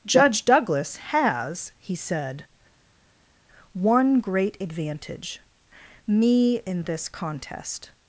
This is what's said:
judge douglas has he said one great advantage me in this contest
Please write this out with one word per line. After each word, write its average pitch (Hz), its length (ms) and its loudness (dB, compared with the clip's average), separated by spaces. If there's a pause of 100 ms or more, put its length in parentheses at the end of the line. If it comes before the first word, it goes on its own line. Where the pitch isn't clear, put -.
judge 254 400 4
douglas 202 520 2
has 160 800 -2
he - 160 -6
said 147 500 -6 (1300)
one 247 460 4
great 190 400 -2
advantage 156 800 -8 (680)
me 240 580 4
in 180 180 -4
this 160 260 -6
contest - 840 -10 (180)